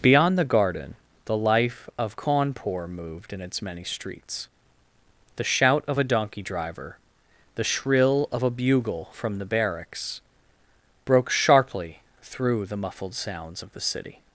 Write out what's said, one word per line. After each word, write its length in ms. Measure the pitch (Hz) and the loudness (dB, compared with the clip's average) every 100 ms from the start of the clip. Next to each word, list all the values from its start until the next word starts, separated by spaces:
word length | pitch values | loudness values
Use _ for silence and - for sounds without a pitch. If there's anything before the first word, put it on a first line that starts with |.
Beyond 340 | 127 139 170 185 | 8 6 6 2
the 60 | |
garden 500 | 143 113 98 82 71 - _ _ | 2 4 2 -2 -10 -16 _ _
the 120 | - 110 | -4 0
life 500 | 110 113 120 - - - | 4 4 2 -4 -12 -6
of 180 | 110 | -6
Cawnpore 720 | - - 143 139 131 104 90 87 | -4 0 0 0 -2 -6 -4 -6
moved 460 | 87 85 80 - | -8 -8 -10 -10
in 80 | 98 | -10
its 200 | 90 - | -8 -8
many 220 | 101 87 | -8 -8
streets; 640 | - - 98 - - - - _ _ _ _ _ _ _ _ | -10 -10 -10 -12 -12 -12 -12 _ _ _ _ _ _ _ _
the 80 | - | -6
shout 400 | - - 131 143 - | -2 4 4 4 0
of 100 | 139 | -2
a 60 | |
donkey 400 | 131 117 107 - | 2 2 0 -8
driver, 540 | 95 90 82 80 67 - _ _ _ _ _ - | -6 -4 -6 -8 -14 -16 _ _ _ _ _ -4
the 80 | |
shrill 640 | 110 - 135 135 131 139 143 | -2 -2 2 4 6 4 0
of 120 | 123 | 0
a 80 | 127 | 0
bugle 580 | 120 127 131 110 85 80 | 0 2 4 2 -6 -8
from 280 | - 113 98 | -6 -6 -4
the 60 | 98 | -2
barracks 760 | 113 104 82 - - - - _ _ _ _ _ _ _ _ | 0 0 -2 -10 -12 -10 -12 _ _ _ _ _ _ _ _
broke 280 | - 131 123 | 2 2 4
sharply 720 | - - 139 131 98 85 78 _ _ | 0 6 6 6 -6 -8 -12 _ _
through 440 | - - 127 117 98 | -18 -4 0 0 -2
the 100 | 104 | -4
muffled 380 | 98 - 92 - | -6 -6 -8 -8
sounds 480 | - 87 82 85 | -8 -8 -10 -12
of 100 | 95 | -14
the 80 | - | -8
city. 400 | - - - - _ | -6 -6 -10 -16 _